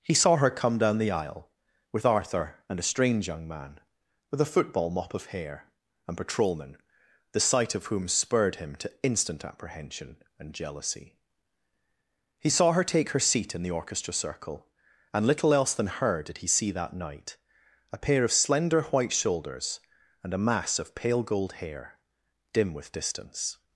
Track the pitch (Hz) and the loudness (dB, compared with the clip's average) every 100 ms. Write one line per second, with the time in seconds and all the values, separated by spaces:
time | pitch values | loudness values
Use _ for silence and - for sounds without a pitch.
0 | - 156 185 160 135 - 120 117 110 110 | 4 6 6 8 4 4 2 4 4 4
1 | 110 85 73 - - _ _ _ _ 110 | 2 0 -4 -10 -18 _ _ _ _ 2
2 | 123 107 - 90 76 - - 92 - - | 4 4 2 -4 -4 -8 -8 -4 -2 2
3 | 127 113 92 80 80 78 69 73 _ _ | 2 2 -2 -8 -8 -10 -12 -16 _ _
4 | _ _ _ 139 151 185 - - 85 90 | _ _ _ -2 2 2 2 -2 0 -2
5 | - 98 - 95 76 71 - _ _ _ | -4 -8 -8 -8 -8 -10 -16 _ _ _
6 | - 85 92 - 101 82 69 73 _ _ | -12 -8 -4 0 0 0 -8 -18 _ _
7 | _ _ _ 107 - 127 117 101 - 101 | _ _ _ 0 2 2 2 -4 -2 -4
8 | 90 - - 117 101 - 78 69 - _ | 0 -2 2 2 2 0 -10 -8 -12 _
9 | 135 113 - 78 - - 82 - 71 - | 0 0 -2 -6 -10 -12 -14 -12 -12 -12
10 | 67 - _ _ 78 - 78 73 - - | -14 -18 _ _ -14 -10 -8 -6 -6 -8
11 | - _ _ _ _ _ _ _ _ _ | -12 _ _ _ _ _ _ _ _ _
12 | _ _ _ _ 156 - 170 165 175 165 | _ _ _ _ 0 4 4 4 2 2
13 | 143 139 - 120 95 85 90 82 - 98 | 2 0 2 2 -2 -6 -4 -4 -4 -8
14 | - - 78 - - 71 _ _ _ _ | -4 -4 -6 -8 -10 -12 _ _ _ _
15 | _ 107 110 151 156 143 131 - 101 - | _ 0 2 4 4 4 4 0 -2 0
16 | 123 82 76 - 87 - 104 90 85 90 | 0 0 -6 -6 0 0 0 -2 -6 -6
17 | 82 73 - - _ _ _ _ _ - | -8 -8 -14 -16 _ _ _ _ _ -6
18 | - 139 120 - - 143 170 160 139 135 | 2 4 4 2 2 2 4 2 4 2
19 | 123 - 107 85 71 64 - - _ _ | 2 0 0 0 -4 -8 -8 -8 _ _
20 | _ _ 90 92 110 110 - - 80 - | _ _ -4 0 2 0 0 -4 -4 -4
21 | 117 120 110 101 95 - 85 73 62 - | 0 0 0 -2 -2 -6 -10 -10 -14 -20
22 | _ _ _ _ _ 113 98 73 - - | _ _ _ _ _ 0 0 -2 -10 -8
23 | - - - - - - _ | -6 -8 -10 -8 -8 -10 _